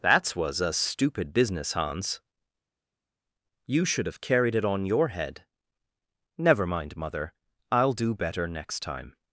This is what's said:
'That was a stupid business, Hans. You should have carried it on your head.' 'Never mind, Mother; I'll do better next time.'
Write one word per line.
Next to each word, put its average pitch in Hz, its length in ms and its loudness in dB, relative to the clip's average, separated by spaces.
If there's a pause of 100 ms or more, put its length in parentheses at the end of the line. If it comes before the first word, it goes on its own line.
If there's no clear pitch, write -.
'That 131 340 4
was 80 260 -2
a 85 120 2
stupid - 580 -2
business, 95 420 2
Hans. 80 480 -4 (1400)
You 151 200 0
should 101 220 -2
have - 140 -8
carried 123 340 2
it 104 100 2
on 98 200 0
your 123 240 2
head.' 80 360 -8 (920)
'Never 143 300 4
mind, 82 280 -4
Mother; 78 380 -6 (380)
I'll 127 220 4
do 113 220 0
better 85 320 -2
next 82 340 -8
time.' 65 380 -10 (140)